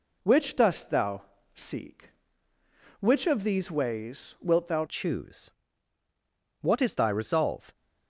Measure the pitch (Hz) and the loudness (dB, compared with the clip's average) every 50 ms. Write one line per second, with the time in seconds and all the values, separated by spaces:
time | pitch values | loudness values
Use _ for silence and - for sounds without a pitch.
0 | _ _ _ _ _ 180 247 320 311 - - - 233 190 160 - - - 156 131 | _ _ _ _ _ 4 4 4 4 0 2 4 4 4 4 -2 -6 -2 0 0
1 | 107 101 98 95 - _ _ _ _ _ _ - - - - - - - _ - | 0 0 -4 -8 -12 _ _ _ _ _ _ -16 -10 -8 -8 -8 -10 -12 _ -20
2 | - - _ _ _ _ _ _ _ _ _ _ _ _ _ _ _ - - _ | -20 -20 _ _ _ _ _ _ _ _ _ _ _ _ _ _ _ -20 -14 _
3 | - 208 277 - - 349 294 214 190 214 196 190 175 - 165 147 131 120 113 110 | 2 4 4 4 4 0 0 2 0 0 0 -2 -2 -2 -2 -2 0 0 -2 -4
4 | 110 117 135 - - - - _ - 170 165 175 170 - 170 156 156 - - - | -6 -10 -12 -14 -18 -20 -20 _ 0 2 2 2 2 0 -4 -4 -2 -4 -6 -6
5 | - 175 123 80 55 - - - - - _ _ _ _ _ _ _ _ _ _ | -4 -4 -4 -4 -6 -10 -12 -12 -12 -12 _ _ _ _ _ _ _ _ _ _
6 | _ _ _ _ _ _ _ _ _ _ _ _ - 151 214 - 262 208 - - | _ _ _ _ _ _ _ _ _ _ _ _ -2 -2 0 2 0 -2 2 0
7 | 120 110 101 107 110 - - 160 151 101 65 - - - _ _ _ _ _ _ | 0 2 2 -2 -2 0 0 0 0 0 -2 -6 -12 -20 _ _ _ _ _ _
8 | _ | _